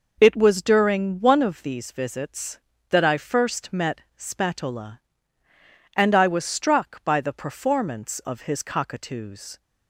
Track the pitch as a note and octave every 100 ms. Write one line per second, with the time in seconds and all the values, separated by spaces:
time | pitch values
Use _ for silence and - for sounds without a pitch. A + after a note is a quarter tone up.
0 | _ _ A3 A3+ G#3+ F#3+ - G#3+ G#3 G3
1 | G3 F#3 A#3 C#4+ A#3+ D#3 C#3+ B2 - -
2 | B2+ B2+ C#3 - - - _ _ _ F3+
3 | E3 D3+ - B3 A#3+ - - F#3 E3 -
4 | _ _ - - F#3 - C#3+ A#2+ G#2+ A#2
5 | _ _ _ _ _ _ _ _ _ -
6 | G3+ G3+ F#3 E3+ - - - D4 - -
7 | - D3+ C#3 - C#3+ - C4 C#4 G3 A2+
8 | G#2+ - - A#2+ - C#3+ - D3+ C#3 A#2+
9 | - A#2+ G#2+ G2 - - _ _